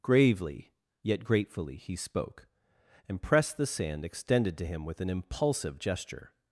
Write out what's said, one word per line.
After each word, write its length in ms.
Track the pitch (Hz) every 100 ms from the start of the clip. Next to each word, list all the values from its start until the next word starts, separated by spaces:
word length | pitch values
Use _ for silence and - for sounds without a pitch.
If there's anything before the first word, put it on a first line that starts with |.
Gravely, 720 | - 131 135 98 82 64 - _ _ _
yet 200 | 107 101
gratefully, 520 | 110 110 101 - 76
he 200 | 69 -
spoke, 520 | 87 - - - - - _ _ _ _ _ -
and 140 | 95
pressed 360 | - 151 147 -
the 100 | 143
sand 360 | - 80 76
extended 540 | 85 - - 123 104 80
to 80 |
him 220 | 82 82
with 160 | 78 82
an 80 | 92
impulsive 720 | 92 - - 147 131 80 69
gesture. 540 | 101 90 - 64 - _ _